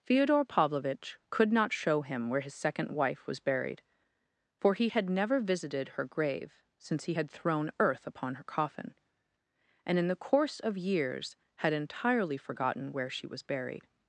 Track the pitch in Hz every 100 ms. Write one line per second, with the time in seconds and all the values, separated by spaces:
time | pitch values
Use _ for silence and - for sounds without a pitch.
0 | - 262 277 294 285 - 151 143 135 135
1 | - - _ - 220 226 214 - - 151
2 | 139 131 117 135 139 - 151 - 156 143
3 | 135 - - 139 - 131 90 - _ _
4 | _ _ _ _ _ _ 202 196 233 233
5 | 185 185 208 269 196 180 151 143 135 -
6 | 131 - 151 135 160 _ _ _ - 151
7 | - 160 147 - 170 156 156 - 202 127
8 | - - 127 131 - - 151 - - -
9 | _ _ _ _ _ _ _ _ - 180
10 | 175 185 - 277 302 - 226 190 180 185
11 | 131 135 - - _ - 160 151 147 -
12 | 240 247 175 139 - 120 131 - 135 139
13 | 127 - - 127 - 139 127 - _ _